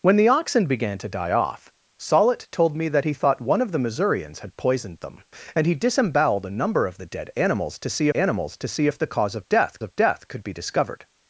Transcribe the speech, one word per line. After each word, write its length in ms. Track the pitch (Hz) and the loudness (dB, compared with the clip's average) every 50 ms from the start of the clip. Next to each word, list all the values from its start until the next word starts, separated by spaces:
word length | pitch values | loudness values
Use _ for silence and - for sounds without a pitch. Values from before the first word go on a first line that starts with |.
| - | 4
When 120 | 180 202 | 4 6
the 140 | 208 214 226 | 6 6 6
oxen 360 | 262 302 330 - - 247 190 | 4 4 0 2 2 2 2
began 320 | 139 135 113 120 104 101 | 2 0 -2 -2 -4 -4
to 100 | 92 - 98 | -6 -8 -8
die 220 | 92 95 87 87 | -6 -4 -2 0
off, 400 | 98 117 98 69 57 - - - _ _ _ _ _ _ | 2 2 2 0 -4 -12 -18 -20 _ _ _ _ _ _
Sollitt 480 | - - 151 160 208 240 240 - - _ | -2 2 4 4 4 4 0 -2 -8 _
told 260 | - - 165 160 147 | 0 0 2 2 2
me 140 | 156 160 160 | -2 -4 0
that 160 | 143 147 135 | 0 2 2
he 80 | 156 143 | 0 -2
thought 260 | - - 143 131 - | 0 2 0 0 0
one 220 | 120 113 156 214 | 0 0 2 2
of 100 | 254 208 | 0 0
the 60 | 170 | 0
Missourians 600 | 147 123 117 110 131 190 208 147 95 78 73 76 - | -2 -2 -2 -2 -2 0 0 0 -2 -4 -8 -12 -12
had 180 | - 101 _ | -14 -14 _
poisoned 420 | - - 127 131 127 - 98 85 - | -2 0 0 0 0 -2 -10 -12 -10
them 220 | - 64 58 - - _ - - - - - | -12 -14 -14 -16 -20 _ -20 -20 -20 -4 -2
and 120 | 160 156 | 0 2
he 80 | 170 170 | 2 0
disemboweled 720 | 135 220 247 - - 240 180 135 147 151 135 107 98 95 | 2 0 0 2 2 0 2 2 2 4 4 2 0 -2
a 20 | 95 | -4
number 380 | 98 107 151 214 208 147 110 | -4 -4 -4 0 0 0 0
of 100 | 92 90 | 0 -4
the 80 | - 95 | -10 -14
dead 240 | 90 - 85 76 - - | -10 -8 -10 -10 -6 -2
animals 420 | 120 160 196 151 101 85 78 - | 0 0 0 0 0 -2 -4 -6
to 120 | - - 131 | -8 -8 -6
see 200 | - - 151 147 139 | -2 0 0 2 2
animals 420 | 127 185 196 123 95 80 76 - | 2 0 0 0 -2 -4 -6 -6
to 120 | _ - | _ -8
see 200 | 117 - - 147 | -6 -2 0 0
if 100 | 147 - | 0 0
the 80 | - 156 | -2 -6
cause 300 | - - 123 107 101 101 | -4 0 -2 -2 0 -2
of 140 | 107 - _ | -8 -2 _
death 320 | 202 226 - - - - | 2 2 2 0 -2 -10
of 140 | 113 95 _ | -10 -8 _
death 320 | - 214 208 - - - | 0 2 2 0 -2 -10
could 160 | _ - 117 101 | _ -14 -10 -10
be 100 | 104 92 | -8 -10
discovered. 540 | - - - - 160 139 101 110 _ - _ _ _ _ | -8 -10 -2 -2 -2 -2 -2 -6 _ -16 _ _ _ _